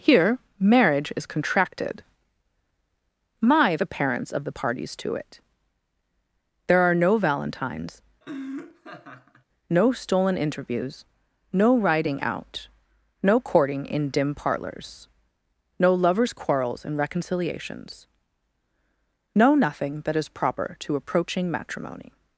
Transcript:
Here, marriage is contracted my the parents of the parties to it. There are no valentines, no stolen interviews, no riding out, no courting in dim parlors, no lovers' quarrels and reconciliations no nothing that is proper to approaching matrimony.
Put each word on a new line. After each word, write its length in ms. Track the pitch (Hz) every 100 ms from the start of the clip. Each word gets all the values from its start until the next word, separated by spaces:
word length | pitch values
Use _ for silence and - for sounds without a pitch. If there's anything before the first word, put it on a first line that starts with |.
Here, 380 | - 233 170 254 _ _
marriage 560 | 196 247 196 143 147
is 120 | - -
contracted 720 | 156 147 196 180 - - - - _ _ _ _ _ _ _ _ _ _ _ _ _
my 360 | 226 311 240
the 120 | 160
parents 460 | 190 - 139 123 151
of 140 | -
the 60 | 143
parties 440 | - 123 127 -
to 200 | - -
it. 260 | - - - _ _ _ _ _ _ _ _ _ _ _ _ -
There 120 | 180
are 160 | 180
no 220 | 175 175 220
valentines, 840 | 180 143 147 - 131 - - - _ _ - 269 269 277 349 _ - 180 143 131 _ _ _ _ _
no 220 | 170 226
stolen 480 | 247 - 185 190 190
interviews, 680 | 151 143 127 120 127 - _ _ _ _ _
no 240 | 185 220 254
riding 420 | 190 156 156 139
out, 460 | - 95 - - - _ _ _ _ _
no 180 | 190 240
courting 460 | - 170 139 139
in 240 | 143 151 143
dim 240 | 143 139
parlors, 760 | 147 143 - - - - - - _ _ _ _ _ _ _
no 160 | 180
lovers' 400 | 180 180 185 240
quarrels 500 | - - 139 123 123
and 140 | - 147
reconciliations 1120 | 147 175 - 180 170 - - - - - _ _ _ _ _ _ _ _ _ _ _ _ _
no 180 | 208 247
nothing 480 | 294 160 - 143 151
that 160 | 151 156
is 120 | 151
proper 480 | - 139 - - -
to 160 | -
approaching 560 | 139 - 175 175 190 180
matrimony. 600 | 147 - - - - - _ _